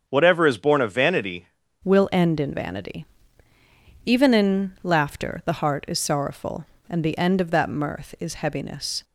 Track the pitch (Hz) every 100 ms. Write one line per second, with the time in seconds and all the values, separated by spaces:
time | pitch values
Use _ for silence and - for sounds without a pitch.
0 | _ 135 170 170 160 110 143 147 113 113
1 | 147 180 98 87 _ _ _ _ 185 190
2 | 196 180 170 156 143 - - 95 - 165
3 | - _ _ _ _ _ _ _ _ -
4 | - 240 277 226 202 196 190 - 180 165
5 | 147 - - - - 160 151 143 - 165
6 | - 143 143 - - - - _ _ 170
7 | 156 - 180 190 170 165 - 151 147 -
8 | - - 170 - 156 143 - 143 - -
9 | _